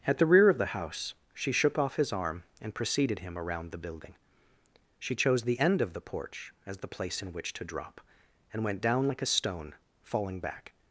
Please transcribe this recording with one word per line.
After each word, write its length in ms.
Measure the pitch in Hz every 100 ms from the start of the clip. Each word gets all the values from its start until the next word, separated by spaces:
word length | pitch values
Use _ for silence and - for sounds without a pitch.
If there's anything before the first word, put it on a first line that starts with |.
| -
At 100 | -
the 80 |
rear 240 | 160 180 208
of 80 | 131
the 160 | 98
house 400 | 101 82 - - - _
she 180 | - -
shook 260 | 123 147 156
off 180 | 139
his 160 | - 147
arm 320 | 98 85 85 - _
and 160 | 113
preceded 440 | - 117 - 135 92
him 180 | 90 87
around 340 | 85 85 85
the 60 | 85
building. 380 | 82 80 - - _ _ _ _ _ _ _ _
She 160 | -
chose 280 | 123 135 127
the 180 | 113 120
end 220 | 156 190
of 120 | 101
the 80 | 87
porch 520 | - 87 - - - _
as 120 | - 98
the 100 | -
place 340 | - 92 -
in 100 | 95
which 220 | 85 -
to 120 | -
drop, 360 | 82 78 - - _ _ _ _ _
and 120 | 113
went 180 | 110 98
down 260 | 113 123
like 160 | 135 127
a 120 | 131
stone, 420 | - 104 87 76 - _ _
falling 360 | - 110 98 92
back. 340 | 85 - - _ _